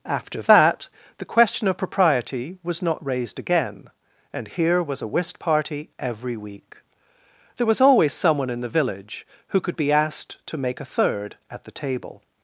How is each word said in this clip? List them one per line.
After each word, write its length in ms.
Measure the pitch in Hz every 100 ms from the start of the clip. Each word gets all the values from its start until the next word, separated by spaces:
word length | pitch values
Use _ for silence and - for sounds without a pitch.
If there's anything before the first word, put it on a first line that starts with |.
After 360 | 180 139 - 120
that, 460 | 107 202 151 - - _ - _
the 60 |
question 420 | - - 233 - 202
of 100 | 185
propriety 800 | 185 - 175 135 - 127 139 185
was 180 | 170 165
not 240 | 180 160
raised 320 | 139 127 120 -
again, 520 | 113 175 117 110 110 _ _ _ _
and 140 | 143 110
here 340 | - 165 180
was 200 | 151 131
a 60 | 110
whist 340 | 135 175 -
party 500 | - 151 151 147 - -
every 380 | 135 107 123 113
week. 400 | 104 101 _ - _ _ _ _ _ _ _ -
There 100 | 226
was 140 | 220
always 320 | 269 247 151
someone 360 | - 175 147 127
in 120 | 120
the 80 | 120
village 560 | 147 127 98 101 - - - _
who 100 | 190
could 160 | - 151
be 160 | 143
asked 460 | 147 156 - - - -
to 120 | 143
make 220 | 131 127
a 60 | 135
third 500 | - 190 107 104 - _
at 140 | 123 -
the 60 |
table. 500 | - 139 127 90 101 _ _